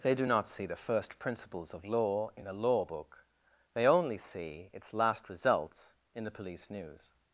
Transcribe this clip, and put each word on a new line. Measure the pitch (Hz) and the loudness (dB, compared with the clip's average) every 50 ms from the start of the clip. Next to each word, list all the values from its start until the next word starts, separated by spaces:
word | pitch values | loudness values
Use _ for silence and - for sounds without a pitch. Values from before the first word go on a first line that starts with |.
They | - 135 131 | 4 2 2
do | 120 131 | 4 4
not | 120 120 107 101 | 4 4 4 4
see | - - - 101 | 0 -8 -8 -6
the | 87 87 | -6 -6
first | - - - 117 107 - - - _ | -8 -2 0 0 0 0 -2 -14 _
principles | - 139 120 - - - - 87 82 - - | -4 -4 -4 -4 -8 -8 -8 -10 -8 -8 -12
of | 85 82 | -12 -6
law | 104 113 117 113 101 98 104 107 - _ | -2 0 2 2 2 2 0 -2 -4 _
in | - - | -12 -12
a | 98 95 | -10 -6
law | 101 110 123 127 107 - | 0 2 4 4 4 2
book; | - 82 78 76 _ - - _ _ _ _ _ _ _ _ _ _ _ | -2 -6 -8 -8 _ -18 -20 _ _ _ _ _ _ _ _ _ _ _
they | 117 117 | 4 6
only | 135 156 180 175 139 110 | 6 6 6 4 0 -4
see | 92 - - - 92 85 80 73 78 95 95 | -6 -8 -10 -10 -8 -8 -8 -10 -12 -14 -16
its | - - - - - | -18 -18 -16 -8 0
last | 110 113 113 110 - - | 4 4 4 4 0 -6
results | - 95 - - 131 113 82 76 78 - - - - _ _ _ _ _ | -12 -14 0 4 4 4 4 2 -6 -12 -20 -20 -20 _ _ _ _ _
in | 117 110 | -8 -8
the | 107 | -8
police | 104 - 101 92 87 87 - - | -8 -8 -10 -10 -10 -10 -12 -10
news. | 104 101 87 78 71 - - - _ _ _ _ | -10 -10 -10 -12 -14 -18 -20 -20 _ _ _ _